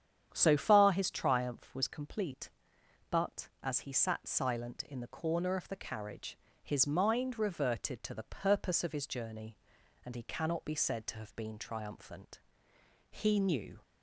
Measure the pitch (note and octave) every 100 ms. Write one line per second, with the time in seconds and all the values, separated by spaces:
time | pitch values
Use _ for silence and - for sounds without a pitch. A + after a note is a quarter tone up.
0 | _ _ _ - E3+ D3 - G3+ G3+ F3
1 | F#3+ - D#3 B2 B2 - - C3+ - -
2 | D3 - F3 - - _ _ _ _ _
3 | _ E3+ E3+ - - _ C3+ C3+ - C3
4 | - C3+ - - B2+ A#2+ A#2+ - - C3
5 | A#2+ - D#3+ E3+ F#3 F#3 - - - A2+
6 | G#2 G#2 - - _ _ - D3 C#3+ D#3
7 | G#3 A#3 B3+ A3+ G#3+ E3+ C3 A#2 - B2
8 | - G#2 - - F#3+ G3+ - E3+ E3 D3
9 | - B2+ A2+ A2 A2 - _ - _ _
10 | C#3 A#2+ - - D#3+ E3+ - D3+ - A#2
11 | - A2 G#2+ - A2 A2 - A2+ G#2+ G2
12 | - F2 G2 - _ _ _ _ _ _
13 | _ - G#3+ G#3 G3 C#3 D#2+ F#2 _ _